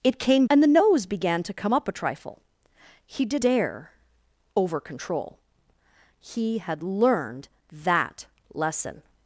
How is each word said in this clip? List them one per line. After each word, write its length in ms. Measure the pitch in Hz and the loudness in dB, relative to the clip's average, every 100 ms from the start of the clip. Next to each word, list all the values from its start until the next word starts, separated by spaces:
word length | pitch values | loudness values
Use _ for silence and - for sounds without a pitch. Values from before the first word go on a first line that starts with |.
It 160 | 254 - | 0 0
came 260 | - 269 254 | 2 4 6
and 140 | 285 | 6
the 60 | 294 | 6
nose 380 | 311 427 320 185 | 6 6 4 0
began 360 | 202 175 170 | -4 -2 -2
to 100 | 175 | -4
come 200 | - 208 | -6 -2
up 140 | 262 240 | -2 -2
a 40 | |
trifle. 500 | - 139 127 - - _ _ _ _ _ _ _ | -6 -8 -8 -14 -18 _ _ _ _ _ _ _
He 200 | - 226 | -6 -4
did 180 | 277 | 0
dare 520 | 247 254 147 101 160 _ _ _ _ _ _ | 2 2 0 -6 -16 _ _ _ _ _ _
over 260 | - 185 156 | -2 -2 -4
control. 580 | - 156 - 156 - - _ _ _ _ _ _ _ _ | -8 -14 -6 -6 -6 -16 _ _ _ _ _ _ _ _
He 400 | - 240 226 226 | -12 -6 -4 -4
had 240 | 170 156 | -6 -8
learned 680 | 170 196 247 202 120 127 - _ _ | -6 2 2 2 -4 -12 -18 _ _
that 560 | 151 165 170 131 - - _ _ | -6 0 0 -2 -10 -20 _ _
lesson! 500 | - 156 156 104 - _ _ | -6 -6 -4 -10 -14 _ _